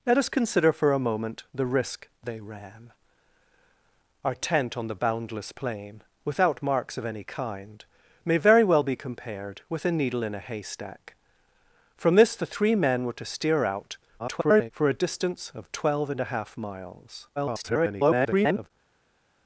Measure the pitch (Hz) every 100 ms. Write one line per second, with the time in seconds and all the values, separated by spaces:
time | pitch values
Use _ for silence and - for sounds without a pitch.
0 | - 254 254 277 233 185 160 - 147 139
1 | 123 110 113 113 - 131 131 131 120 -
2 | - _ 120 113 104 104 101 110 117 _
3 | _ _ _ _ _ _ _ _ _ _
4 | _ _ 139 123 - 160 120 127 113 101
5 | 120 113 113 110 - - 131 107 101 110
6 | - _ - 143 180 139 139 135 117 -
7 | 113 110 98 - 123 98 101 104 - _
8 | _ _ - 165 202 226 208 156 139 127
9 | 135 120 120 101 101 98 _ 160 175 165
10 | 131 120 110 101 101 110 98 - 98 -
11 | - _ _ _ _ _ _ _ _ _
12 | 170 185 226 - 175 - 214 220 147 127
13 | 123 - - - 151 160 107 98 - -
14 | _ _ 120 - 151 214 113 - 143 127
15 | 180 - 180 180 - 117 104 - 156 147
16 | 143 131 123 120 101 - 104 95 92 98
17 | 117 - - 143 143 110 - 127 165 101
18 | 143 123 131 196 175 196 - _ _ _
19 | _ _ _ _